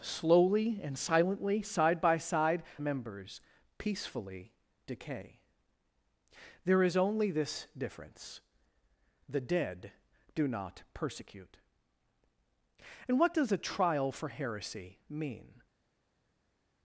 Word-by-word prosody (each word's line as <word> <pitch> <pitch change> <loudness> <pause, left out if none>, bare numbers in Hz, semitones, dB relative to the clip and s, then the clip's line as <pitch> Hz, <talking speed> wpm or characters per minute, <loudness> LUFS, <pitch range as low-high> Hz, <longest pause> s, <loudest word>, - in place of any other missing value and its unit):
Slowly 190 +6 +4
and 140 -6 -6
silently, 195 +7 +2
side 170 -5 +2
by 165 -1 +6
side, 165 +1 +1 0.2
members 115 -9 -6 0.4
peacefully 95 - -6 0.3
decay. - - -10 1.2
There 185 +1 +6
is 180 0 +3
only 205 +2 +3
this 155 -2 -3
difference - - -10 0.9
the 145 +1 -1
dead 125 - -3 0.4
do 150 -2 +2
not 100 -8 -6
persecute. 95 -2 -9 1.5
And 250 +1 +4
what 345 0 +5
does 295 -9 +1
a 195 - +4
trial 155 -9 0
for 155 - -7
heresy 105 - -7
mean? 150 -6 -8
160 Hz, 95 wpm, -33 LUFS, 130-185 Hz, 1.5 s, by